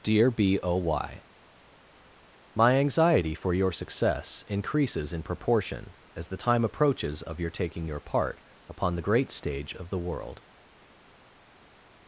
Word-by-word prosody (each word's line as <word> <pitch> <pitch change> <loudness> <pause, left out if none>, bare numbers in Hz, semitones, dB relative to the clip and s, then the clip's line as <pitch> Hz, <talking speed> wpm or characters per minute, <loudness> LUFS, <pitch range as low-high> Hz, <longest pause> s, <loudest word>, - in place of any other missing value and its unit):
DEAR 110 +4 +5
B 100 -4 +3
O 90 0 +1
Y: 80 -6 -2 1.3
My 120 +4 +6
anxiety 140 - +4
for 90 0 -2
your 95 +1 +2
success 85 - -1
increases 100 - -1
in 80 - -4
proportion - - -2 0.2
as 85 +1 -7
the 95 - -6
time 120 -1 +3
approaches 115 - +1
of 80 -1 -9
your 85 -1 -3
taking 85 -1 -5
your 75 -2 -5
part - - -2 0.3
upon 90 -2 -2
the 85 0 -6
great 115 +6 +2
stage 70 0 -2
of 90 -1 -13
the 95 - -2
world. 85 0 -7
95 Hz, 140 wpm, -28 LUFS, 85-115 Hz, 1.3 s, My